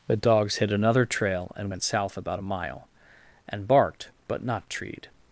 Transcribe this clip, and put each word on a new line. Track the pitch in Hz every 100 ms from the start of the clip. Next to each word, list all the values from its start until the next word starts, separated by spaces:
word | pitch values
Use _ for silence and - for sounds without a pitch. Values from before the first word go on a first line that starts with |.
| -
The | 107
dogs | 120 110 104 -
hit | 104
another | 101 110 123
trail | 120 - 104 92 92
and | - 101
went | 92
south | - 110 98 -
about | 85 92
a |
mile | 98 95 80 64 - _ _ - - _ -
and | 104 101
barked | 139 92 - - _ -
but | -
not | 120 110 -
treed. | - 101 - - _ _